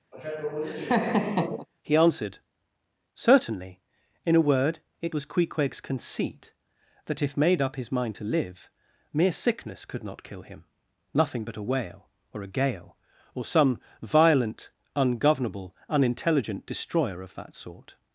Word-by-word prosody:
He 150 - +2
answered, 165 +1 +3 0.8
certainly. 100 - +3 0.4
In 165 0 +4
a 165 -2 +6
word, 145 +3 +3 0.2
it 170 -1 -4
was 150 -1 -3
Queequeg's 155 -3 -1
conceit, 130 -3 -5 0.5
that - - -4
if 145 0 -2
made 170 +1 +4
up 135 +1 -1
his 125 -3 -7
mind 125 -5 -2
to 105 - -10
live, 90 -3 -3 0.4
mere 175 +5 +3
sickness 235 +6 -3
could - - -8
not - - -10
kill - - -12
him: - - -16 0.5
nothing 145 -8 +1
but - - -9
a - - -6
whale, 130 +3 -4 0.2
or 105 - -8
a 100 - -9
gale, 120 -3 -2 0.4
or - - -5
some 135 -6 +4 0.2
violent, 135 -2 +4 0.2
ungovernable, 125 -8 +1
unintelligent 135 -5 +1
destroyer 120 - -2
of 95 0 -13
that - - -12
sort. - - -15
135 Hz, 130 wpm, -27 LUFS, 110-160 Hz, 0.8 s, a